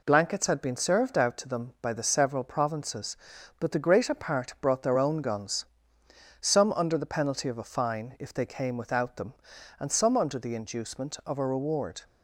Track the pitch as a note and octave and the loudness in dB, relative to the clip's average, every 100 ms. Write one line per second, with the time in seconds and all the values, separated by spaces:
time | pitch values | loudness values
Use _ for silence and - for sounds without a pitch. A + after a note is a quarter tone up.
0 | - D3 E3 G3 - D3 C3+ B2 - F#3+ | 6 4 4 -2 0 0 -2 -2 2 2
1 | B3+ D#3 A#2+ - C3 B2 B2 - A#2+ A#2 | 2 2 0 -2 -6 -6 -6 -6 -6 -2
2 | - - C3+ C#3 B2 - D3 D#3 - A2+ | 0 2 2 0 -4 0 0 0 -6 -8
3 | - - - - - _ D#3+ D#3+ D#3+ G3 | -10 -12 -18 -20 -20 _ -2 0 6 6
4 | B3+ D4 - C#3 B2 - C#3 C3 C#3 B2+ | 6 -4 -2 -2 -2 -2 0 2 2 2
5 | C#3+ D#3+ C3 G#2 G2+ - - _ _ _ | 2 0 -2 -4 -4 -8 -8 _ _ _
6 | _ - - - - G3 G#3 - E3 D#3 | _ -20 -20 -8 4 6 6 4 2 0
7 | D3 - C#3+ C3+ C#3 A#2 - - A#2+ A2 | -2 -2 0 0 -4 -6 -6 -2 -2 -2
8 | A#2 - B2 - B2 - B2+ A#2+ - B2 | -8 -12 -8 -4 -4 -4 -4 -4 -2 -2
9 | B2 - A2 - - - - - C#3+ - | -2 -6 -10 -10 -20 -20 -20 -10 -2 2
10 | A3+ B3+ D#3+ C3+ A#2+ A#2 A2 A#2+ A2+ - | 4 4 0 -2 -6 -6 -6 -8 -8 -8
11 | C#3+ - - C#3+ C3 C3+ D3 D#3 G2 - | -8 -8 -8 -4 -2 -2 -2 -4 -4 -10
12 | - _ | -18 _